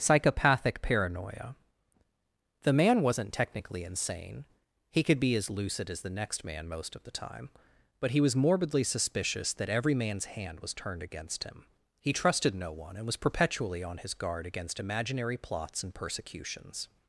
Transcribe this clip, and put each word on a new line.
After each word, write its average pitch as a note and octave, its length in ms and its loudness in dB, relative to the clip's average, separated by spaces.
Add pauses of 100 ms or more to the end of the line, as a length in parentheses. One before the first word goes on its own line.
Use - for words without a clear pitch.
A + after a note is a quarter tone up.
Psychopathic C#3+ 800 4
paranoia. G2+ 720 -2 (1080)
The C#3+ 100 6
man F#3 300 6
wasn't A#2+ 280 2
technically - 520 -4
insane; F#2 640 -6 (440)
he D#3+ 140 4
could D3+ 160 4
be B2+ 160 4
as G#2+ 160 -2
lucid G2+ 400 -2
as E2+ 100 -6
the F#2+ 80 -8
next G2+ 340 -4
man D#2+ 240 -8
most E2 280 -8
of - 80 -16
the - 80 -16
time. - 400 -10 (480)
But C3 100 0
he C#3+ 120 4
was C3+ 140 4
morbidly D3+ 480 4
suspicious - 680 -2
that G2 160 -4
every B2 240 2
man's A2 400 -2
hand F2 280 -8
was - 120 -6
turned F2+ 300 -8
against - 400 -8
him. - 240 -14 (320)
He C#3 140 0
trusted D3+ 400 2
no F2+ 180 -6
one, D#2+ 240 -12
and G#2+ 100 -8
was - 120 -4
perpetually A2 680 0
on F2 140 -6
his - 160 -8
guard E2+ 320 -4
against F2+ 340 -8
imaginary A#2 560 -2
plots - 480 -6
and F#2 100 -8
persecutions. - 920 -10 (200)